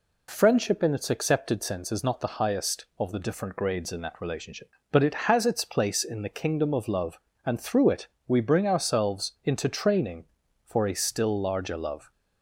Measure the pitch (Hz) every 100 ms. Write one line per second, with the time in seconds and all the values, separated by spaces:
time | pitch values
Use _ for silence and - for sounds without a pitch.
0 | _ _ - - 208 240 - - 165 139
1 | - 127 - 139 - 110 - 90 87 107
2 | 127 120 104 - 110 98 - - - _
3 | 95 98 92 - 98 - 98 92 82 87
4 | 82 - 87 80 - - - _ _ 139
5 | 147 - - 233 233 - - - 104 -
6 | - 110 101 - 156 156 147 139 110 95
7 | 85 - _ _ - 120 - 254 240 98
8 | - _ - 123 113 165 202 180 - 120
9 | 104 98 - _ - 135 135 - 208 202
10 | 110 82 - _ _ _ _ 117 104 92
11 | - - 113 104 95 95 92 82 78 73
12 | - _ _ _